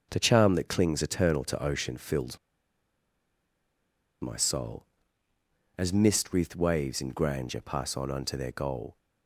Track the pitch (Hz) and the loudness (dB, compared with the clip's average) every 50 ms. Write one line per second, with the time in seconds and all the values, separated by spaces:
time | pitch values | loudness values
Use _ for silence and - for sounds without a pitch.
0 | _ _ - - - - 123 117 107 101 92 82 - _ - - 92 82 76 69 | _ _ -4 -2 4 6 8 8 8 8 6 2 0 _ 0 2 2 2 2 -2
1 | 78 - - - 95 85 78 69 64 - - - 71 73 71 - - - 64 65 | -2 -4 0 2 2 2 2 0 -2 -4 -6 -4 -2 -2 -2 -2 -4 -8 -8 -10
2 | - - 78 73 62 - - - _ _ _ _ _ _ _ _ _ _ _ _ | -6 -2 -2 -2 -2 -4 -12 -16 _ _ _ _ _ _ _ _ _ _ _ _
3 | _ _ _ _ _ _ _ _ _ _ _ _ _ _ _ _ _ _ _ _ | _ _ _ _ _ _ _ _ _ _ _ _ _ _ _ _ _ _ _ _
4 | _ _ _ _ - 62 53 55 - - - 67 60 57 53 - _ _ _ _ | _ _ _ _ -8 -8 -4 -2 -2 -2 -2 -2 -4 -6 -10 -14 _ _ _ _
5 | _ _ _ _ _ _ _ _ _ _ _ _ _ _ _ - 92 90 92 101 | _ _ _ _ _ _ _ _ _ _ _ _ _ _ _ -4 -2 0 4 6
6 | 107 107 98 - - - - 90 85 - - 87 87 85 85 78 71 67 64 - | 6 6 4 4 -4 0 0 0 0 0 -2 0 2 2 2 2 -2 -2 -4 -6
7 | 69 65 62 - 82 73 69 67 64 62 - 58 - - - 69 64 - - 65 | -8 -6 -2 0 0 0 0 -4 -6 -6 -8 -10 -8 -6 -6 -4 -4 -4 -6 -6
8 | 67 67 67 67 67 - - 67 65 64 - - 73 69 65 60 - - - _ | -6 -4 -6 -6 -6 -6 -6 -6 -6 -6 -6 -4 -4 -4 -4 -6 -8 -12 -14 _
9 | _ _ _ _ _ | _ _ _ _ _